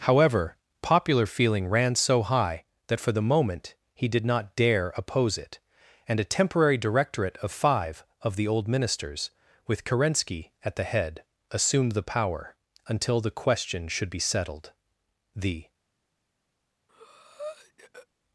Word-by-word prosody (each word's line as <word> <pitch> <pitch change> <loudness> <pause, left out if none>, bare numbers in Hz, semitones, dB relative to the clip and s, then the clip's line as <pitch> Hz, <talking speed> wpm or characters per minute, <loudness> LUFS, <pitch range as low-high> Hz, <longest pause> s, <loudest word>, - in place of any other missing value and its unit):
However, 130 - +4 0.2
popular 160 - +4
feeling 105 -7 +1
ran 120 +5 +3
so 125 0 +4
high 100 -9 0 0.2
that 115 -1 0
for 120 - 0
the 110 -1 -1
moment 115 - +1 0.2
he 125 - -2
did 120 -1 0
not 120 -5 -1
dare 110 -7 +3
oppose 125 -7 0
it, - - -14 0.5
and 115 -2 0
a 105 - -5
temporary 165 -7 +4
Directorate 115 -4 -1
of - - -4
Five 80 0 0 0.2
of 110 -4 -3
the 105 0 0
old 110 0 -1
Ministers, 115 - -2 0.4
with - - -2
Kerensky 125 - 0
at - - -6
the - - -2
head, 80 +1 -3 0.3
assumed 130 -5 +3
the 105 -3 -4
power - - -3 0.3
until 115 +2 0
the 110 -2 -4
question 85 -3 -1
should 95 +4 -3
be 90 0 -8
settled. 75 -2 -2 0.6
The 95 -5 -5
115 Hz, 135 wpm, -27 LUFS, 95-125 Hz, 0.6 s, However